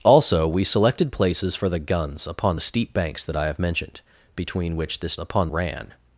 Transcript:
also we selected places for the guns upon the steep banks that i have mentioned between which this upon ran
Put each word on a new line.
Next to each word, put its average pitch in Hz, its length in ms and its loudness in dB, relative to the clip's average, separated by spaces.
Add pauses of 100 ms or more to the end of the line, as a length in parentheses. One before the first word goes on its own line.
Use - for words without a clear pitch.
also 110 440 6
we 87 160 2
selected 120 480 2
places 92 440 0
for 98 140 -2
the 85 100 -2
guns 76 460 -4
upon 85 320 -2
the 78 60 -4
steep - 340 -2
banks 85 300 -2
that 76 120 -4
i 76 100 0
have 76 120 -4
mentioned 85 420 -4 (360)
between 85 400 -4
which 80 240 -4
this 82 160 -6
upon 85 320 0
ran 80 460 -4 (240)